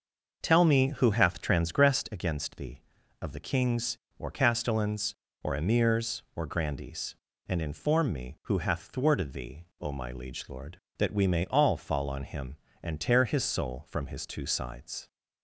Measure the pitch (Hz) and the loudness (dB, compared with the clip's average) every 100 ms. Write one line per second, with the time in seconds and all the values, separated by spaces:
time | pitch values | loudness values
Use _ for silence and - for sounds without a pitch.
0 | _ _ _ _ - 165 170 139 131 - | _ _ _ _ 4 6 8 6 4 4
1 | 120 104 113 - - 87 82 - 139 135 | 4 6 4 4 0 2 2 4 4 4
2 | - 95 87 76 - - 65 65 _ _ | -6 -4 -2 -2 -6 -8 -10 -10 _ _
3 | _ _ 76 69 - 135 127 120 - - | _ _ -8 -8 -2 0 2 0 -4 -8
4 | _ _ - - 127 117 - 110 104 107 | _ _ -8 0 0 2 0 0 0 -2
5 | - - _ _ - 71 82 120 117 113 | -6 -10 _ _ -2 0 2 4 4 2
6 | 117 - _ - 78 87 76 69 69 87 | -2 -8 _ -8 -4 -2 -2 -4 -8 -10
7 | - - _ _ - 87 78 73 - 160 | -12 -14 _ _ -4 -2 -2 -4 0 2
8 | 151 69 64 - - 95 82 85 - - | 2 -2 -6 -12 -2 0 0 -4 -4 -2
9 | 143 127 76 69 60 71 85 _ 73 69 | 2 2 -2 -6 -10 -12 -18 _ -6 -4
10 | 62 62 64 - - 65 73 - _ - | -6 -8 -8 -10 -10 -10 -10 -14 _ -4
11 | 104 101 95 85 90 135 143 80 - 71 | -2 2 2 2 2 2 2 0 -2 -2
12 | 69 69 67 76 67 71 _ _ - 76 | -2 -4 -6 -6 -8 -10 _ _ -8 -4
13 | - 123 123 139 - - 67 64 - 82 | 2 2 2 -2 -2 -4 -4 -6 -6 -6
14 | 67 69 - - 69 - 64 58 - - | -6 -8 -8 -8 -6 -4 -6 -10 -12 -14
15 | - _ _ _ | -14 _ _ _